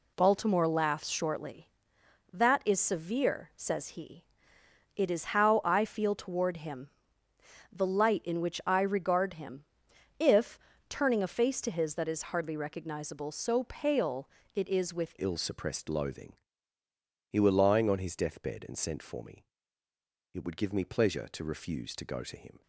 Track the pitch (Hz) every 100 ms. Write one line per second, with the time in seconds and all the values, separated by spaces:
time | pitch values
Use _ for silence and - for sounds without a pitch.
0 | _ - 185 196 220 180 165 160 156 151
1 | - - 160 151 143 - - _ _ _
2 | _ _ _ 180 233 277 214 190 - 170
3 | 165 247 247 - - - - 156 - -
4 | 151 170 _ _ _ _ _ _ _ -
5 | 185 170 - 208 214 220 175 185 220 -
6 | 214 202 - 180 180 170 156 131 143 _
7 | _ _ _ _ - - - 175 190 190
8 | 220 202 - 170 170 - - 185 196 196
9 | 180 180 190 165 151 139 _ _ _ _
10 | _ _ 320 214 - - _ _ _ -
11 | 277 226 185 - 240 262 - 170 156 165
12 | 160 160 - 175 160 151 143 170 160 151
13 | 151 147 147 - - 233 254 - 294 285
14 | 165 127 147 _ _ - 190 185 180 170
15 | 165 - 95 85 - - 78 - - 78
16 | 69 60 50 - _ _ _ _ _ _
17 | _ _ _ 104 101 95 98 107 110 98
18 | 95 - 82 - - 107 - - - 76
19 | - 60 55 - _ _ _ _ _ _
20 | _ _ _ 92 87 82 101 101 90 -
21 | 110 78 53 - 78 76 - 71 58 -
22 | - 64 62 - - -